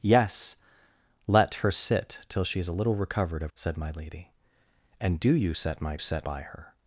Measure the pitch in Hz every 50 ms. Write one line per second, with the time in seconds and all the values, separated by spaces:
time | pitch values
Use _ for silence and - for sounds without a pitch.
0 | - 101 113 123 113 95 - - - - - _ _ _ _ _ _ _ _ _
1 | _ _ _ _ _ - 101 107 104 - - - - 104 - - - - 117 95
2 | - - - - - _ - 101 90 - - 95 85 87 85 92 107 117 107 101
3 | 98 - - 107 95 82 82 78 78 76 _ - - 85 80 80 78 78 76 80
4 | 78 80 76 80 87 _ _ _ _ _ _ _ _ _ _ _ _ _ _ _
5 | 110 95 87 80 - 120 160 160 104 85 78 - - 82 78 - 78 76 76 73
6 | - - 82 78 - 73 71 69 69 - - - - - _ _ _